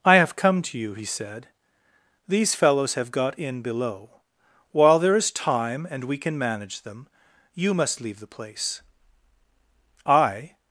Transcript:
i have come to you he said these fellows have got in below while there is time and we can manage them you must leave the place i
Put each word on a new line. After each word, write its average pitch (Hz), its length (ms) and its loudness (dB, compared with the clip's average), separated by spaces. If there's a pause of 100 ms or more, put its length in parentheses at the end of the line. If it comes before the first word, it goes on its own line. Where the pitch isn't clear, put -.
i 185 120 8
have 170 200 4
come 190 280 2
to - 160 -10
you 107 160 -8
he 107 100 -10
said 107 440 -10 (760)
these 202 280 0
fellows 139 400 2
have 120 160 -6
got 131 260 -2
in 131 240 -8
below 113 600 -8 (500)
while 156 260 8
there 185 180 2
is 214 140 0
time 127 640 -2
and 131 140 -8
we 139 120 -4
can 151 220 -6
manage 110 420 -6
them 113 260 -18 (460)
you 185 220 -2
must 156 260 -2
leave 104 180 -8
the 104 80 -18
place - 540 -10 (1200)
i 139 500 2 (160)